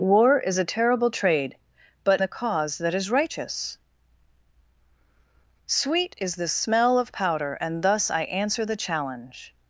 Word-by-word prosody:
War 220 +9 +6
is 190 -6 -1
a 185 - +1
terrible 240 +4 +2
trade; 160 - +1 0.5
but 195 -1 +4
the 190 - +1
cause 160 -10 -3
that 170 0 -2
is 190 +1 -2
righteous, 290 +7 -2 1.9
Sweet 340 +6 +1
is 185 -3 -3
the 175 -2 -4
smell 235 +8 +3
of 250 0 -2
powder; 155 -7 -2
and 165 0 -5
thus 205 +3 +2
I 160 -1 0
answer 210 +4 -2
the 220 0 -3
challenge!" 135 - -6
195 Hz, 140 wpm, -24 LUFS, 165-235 Hz, 1.9 s, War